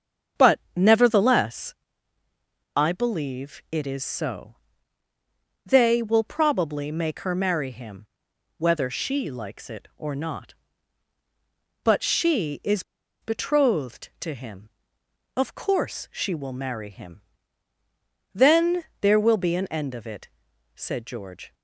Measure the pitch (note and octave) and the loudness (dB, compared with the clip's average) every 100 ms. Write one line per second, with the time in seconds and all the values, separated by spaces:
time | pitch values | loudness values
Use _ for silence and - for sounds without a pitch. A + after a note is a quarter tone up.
0 | _ _ _ _ A#3+ D#3+ _ - G3 A3 | _ _ _ _ 6 6 _ 2 6 6
1 | A#3+ G#3+ A3+ G#3+ A2+ - - _ _ _ | 6 6 4 2 0 -6 -16 _ _ _
2 | _ _ _ _ _ _ _ C#3 D#3 F3+ | _ _ _ _ _ _ _ 0 0 0
3 | A#3+ F#3+ C#3+ B2+ C#3 - _ D#3+ C#3 C3+ | -2 -2 -4 -6 -10 -14 _ -4 -4 -6
4 | - - D3 F#2+ A2 - _ _ _ _ | -8 -4 -4 -6 -12 -20 _ _ _ _
5 | _ _ _ _ _ _ - C4 A#3 A#3+ | _ _ _ _ _ _ 2 4 6 2
6 | A3 A3+ A3 - D4+ A3+ D#3 D3 C#3+ D#3 | 2 0 0 0 2 2 -2 -2 -4 -2
7 | D#3+ - F#3 F3+ F#3+ E3+ C3+ A2+ A2+ G2+ | -4 -4 -4 -2 0 -2 -4 -8 -12 -14
8 | G#2+ _ _ _ _ _ E3 E3+ B2+ - | -18 _ _ _ _ _ 0 2 -2 -4
9 | - C#4 G3 B2 G#2 - - A2 - _ | -4 -4 -4 -6 -8 -10 -12 -12 -14 _
10 | D3+ C#3 D#3+ A#2 - - _ _ _ _ | -6 -4 -4 -8 -12 -20 _ _ _ _
11 | _ _ _ _ _ _ _ _ - G#3 | _ _ _ _ _ _ _ _ 2 2
12 | - - E4+ C#4+ D#3 D3 - G#3 - _ | 0 0 0 0 -2 -4 -2 -2 -4 _
13 | _ _ - A3 - D4 C4+ F3 B2+ - | _ _ -8 -6 0 2 4 2 -4 -12
14 | - _ E3+ C3 B2 G2 G#2+ _ _ _ | -20 _ -10 -8 -10 -12 -16 _ _ _
15 | _ _ _ - C4 - - F#4+ - - | _ _ _ -4 -4 -2 0 0 0 -6
16 | - - - D#3+ C3+ B2+ C3+ A#2 G#2 G2 | -14 -8 -6 -4 -6 -6 -4 -6 -8 -12
17 | F#2 E2+ _ _ _ _ _ _ _ _ | -16 -16 _ _ _ _ _ _ _ _
18 | _ _ _ F#3 C4+ E4 E4+ F4 - _ | _ _ _ 4 6 6 2 -2 -6 _
19 | G3+ G#3+ G#3+ G#3+ F3 F3 F#3+ D#3+ C#3+ A#2+ | 2 4 4 2 0 -2 -2 -4 -4 -6
20 | A2 G#2 - _ _ _ _ - - C3 | -8 -12 -14 _ _ _ _ -16 -6 -6
21 | A#2 A#2 G2 F2+ - _ | -6 -10 -10 -14 -18 _